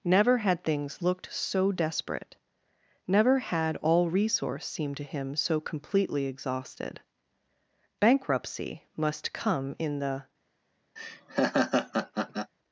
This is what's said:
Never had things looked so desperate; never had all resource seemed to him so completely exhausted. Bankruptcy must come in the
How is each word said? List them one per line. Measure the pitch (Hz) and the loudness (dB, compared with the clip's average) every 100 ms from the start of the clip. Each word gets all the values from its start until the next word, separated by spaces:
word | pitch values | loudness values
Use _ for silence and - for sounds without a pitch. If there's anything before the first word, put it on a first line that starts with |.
Never | 175 185 214 247 | 4 4 6 4
had | 202 175 | 2 2
things | - 147 143 - | 0 0 -2 -2
looked | 180 180 - | -2 -2 -6
so | - - 190 190 | -8 -2 0 0
desperate; | 180 160 - - 76 - - _ _ _ _ _ _ | 2 -2 -2 -6 -8 -8 -20 _ _ _ _ _ _
never | - 196 226 262 | 0 4 4 2
had | - 170 160 160 | 0 0 0 0
all | 160 170 175 | 4 4 4
resource | 185 220 - 143 143 | 2 2 0 -2 -4
seemed | - - 147 | -8 -4 -4
to | 143 | -4
him | 143 147 135 | -6 -4 -4
so | 147 - 156 | -4 0 -2
completely | - 147 - 196 196 147 | -2 -8 0 0 2 -2
exhausted. | 139 131 135 131 131 - - - _ _ _ _ _ _ _ _ _ _ | -4 -4 -4 -4 -6 -10 -8 -8 _ _ _ _ _ _ _ _ _ _
Bankruptcy | 214 269 - 131 - - 69 - _ | 4 4 2 -2 -2 -8 -8 -8 _
must | - 156 143 - | -2 -2 -2 -8
come | - 214 151 135 - | -4 0 0 -2 -4
in | 156 143 | -2 0
the | 139 135 - _ _ _ _ _ _ - - - _ - 262 285 247 - - 113 - - - - - _ _ | -2 -4 -8 _ _ _ _ _ _ -18 -16 -18 _ -2 0 0 0 0 0 -6 -4 -6 -6 -8 -10 _ _